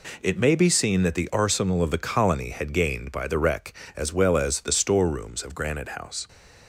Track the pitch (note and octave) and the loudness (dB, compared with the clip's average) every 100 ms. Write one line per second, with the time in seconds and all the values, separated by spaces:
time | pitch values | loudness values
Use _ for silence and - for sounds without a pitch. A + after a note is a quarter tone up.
0 | - - F#2+ F2+ B2+ D#3+ F3+ - A2+ F#2 | -16 -6 -4 2 2 4 4 4 2 2
1 | F2+ D#2+ E2+ G#2 G#2 - G2 F2+ E2+ D#2 | 2 0 -2 0 0 2 2 2 2 0
2 | - - G#2 C#2+ B1 - D2+ D2 D#2+ B1 | -2 2 2 2 -4 -8 -4 0 0 -2
3 | C2 C2+ C2+ D#2+ D#2+ A1+ - - - - | -8 -8 -4 2 2 0 -8 -18 -16 -8
4 | D#2 E2+ F#2+ E2 C#2 C#2 - - - G2 | -4 2 4 4 2 -2 -2 -2 2 4
5 | F2+ C2+ A1 A#1 C2+ C2+ D2+ D2+ B1 - | 2 -2 -8 -12 -10 -6 -6 -6 -8 -12
6 | - - - - - - | -10 -12 -12 -18 -20 -20